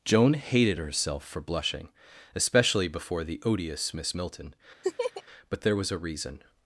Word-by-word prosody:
Joan 115 +6 +7
hated 120 - +3
herself 75 -2 -2
for - - -9
blushing, - - -3 0.4
especially 110 -6 +5
before 85 +1 -5
the 80 - -8
odious 95 -8 -1
Miss - - -3
Milton, 90 0 -8 0.9
but - - -6
there 105 -1 +3
was 100 -1 -1
a 95 - -2
reason. 80 -3 -7
90 Hz, 145 wpm, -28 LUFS, 80-110 Hz, 0.9 s, Joan